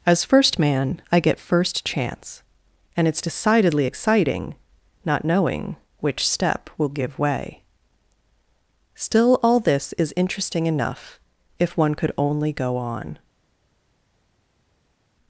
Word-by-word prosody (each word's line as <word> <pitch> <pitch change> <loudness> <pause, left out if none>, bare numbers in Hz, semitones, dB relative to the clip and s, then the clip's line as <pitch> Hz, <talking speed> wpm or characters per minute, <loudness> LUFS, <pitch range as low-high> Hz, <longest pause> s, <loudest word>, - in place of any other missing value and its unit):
As 175 0 +4
first 270 0 +5
man 145 +1 0
I 175 - +6
get 160 -1 +1
first 175 +1 0
chance, - - -5 0.5
and 165 -1 +2
it's 160 - -1
decidedly 175 - +2
exciting 200 - 0 0.5
not 150 -1 0
knowing 170 +2 -1 0.2
which - - 0
step - - -1
will 150 -3 0
give 135 -1 -6
way. 145 -1 -3 1.3
Still 240 +3 +3
all 235 +1 +4
this 140 -8 0
is 160 -4 -1
interesting 185 -2 -1
enough 160 -3 -4 0.4
if 175 0 -1
one 155 -2 +3
could 155 +1 -2
only 150 +1 0
go 125 -3 -3
on. 115 -11 -7
160 Hz, 120 wpm, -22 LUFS, 145-185 Hz, 1.3 s, I